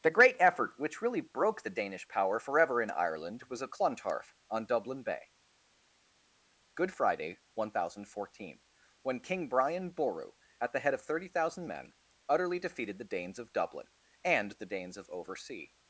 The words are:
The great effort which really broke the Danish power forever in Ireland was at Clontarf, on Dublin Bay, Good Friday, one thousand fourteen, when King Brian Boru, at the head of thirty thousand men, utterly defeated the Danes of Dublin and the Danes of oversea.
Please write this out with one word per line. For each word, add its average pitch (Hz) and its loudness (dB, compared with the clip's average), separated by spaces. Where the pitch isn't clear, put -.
The 160 6
great 247 8
effort 175 4
which 147 -4
really 226 0
broke 185 0
the 98 -6
Danish 98 -6
power 101 2
forever 135 4
in 110 0
Ireland 85 -2
was 123 -6
at 131 -8
Clontarf, 107 -2
on 113 -4
Dublin 120 -2
Bay, 95 -6
Good 185 0
Friday, 87 0
one 107 -4
thousand 98 -4
fourteen, 95 -12
when 127 -4
King 170 -6
Brian 160 2
Boru, 107 -4
at 120 -2
the 135 0
head 139 2
of 131 -4
thirty 170 -4
thousand 170 -2
men, 76 -10
utterly 175 2
defeated 104 -4
the 107 -8
Danes 92 -6
of 117 -12
Dublin 82 -2
and 113 0
the 101 -12
Danes 92 -8
of 95 -16
oversea. 90 -10